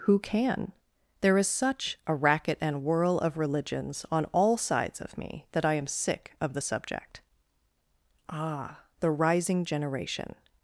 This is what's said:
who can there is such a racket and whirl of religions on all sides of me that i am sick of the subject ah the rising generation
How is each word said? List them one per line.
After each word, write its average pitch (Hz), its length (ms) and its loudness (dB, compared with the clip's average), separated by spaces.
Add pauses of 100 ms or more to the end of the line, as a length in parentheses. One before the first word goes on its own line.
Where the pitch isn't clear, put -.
who 202 140 6
can - 540 -2 (480)
there 196 160 6
is 196 100 4
such - 600 -2
a 156 80 0
racket 147 440 2
and 143 240 -2
whirl 165 360 2
of 160 180 0
religions 139 760 -2
on 160 140 2
all 208 320 4
sides - 420 -2
of - 180 -12
me - 340 -10
that 160 140 0
i 156 100 4
am 147 100 -2
sick - 560 -4
of 143 120 -2
the 143 80 -4
subject - 640 -6 (1080)
ah 156 540 -8 (180)
the 165 100 2
rising 170 540 2
generation 143 680 -4 (280)